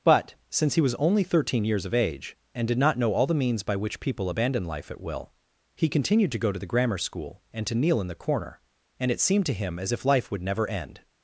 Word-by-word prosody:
But, - - +5 0.2
since 150 -2 +2
he 165 - +4
was 130 -5 +2
only 180 - +3
thirteen 160 - +1
years 105 -2 0
of - - -7
age, 100 - -1 0.2
and 120 -1 -1
did 120 +1 +1
not 150 +1 +4
know 115 -4 +2
all 125 +6 +3
the 170 - +1
means 125 -7 +1
by 105 +1 -2
which 105 +2 -4
people 95 -9 -3
abandon 120 +2 0
life 80 -3 -7
at - - -11
will, - - -8 0.4
he 160 - +1
continued 185 - +3
to 115 - -3
go 110 -4 0
to 95 - -6
the - - -9
grammar 120 -4 +2
school - - -6
and 110 -1 -6
to 115 - -1
kneel 155 +3 +3
in 90 - -4
the 90 - -8
corner, - - -4 0.4
and 125 -1 0
it - - -2
seemed 195 -1 +4
to 120 -7 -2
him 90 -4 -4
as 95 +5 -3
if 120 - -3
life 135 -5 +3
would 100 -3 -4
never 100 +4 -1
end. 95 -6 -7
120 Hz, 255 wpm, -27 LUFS, 100-140 Hz, 0.4 s, But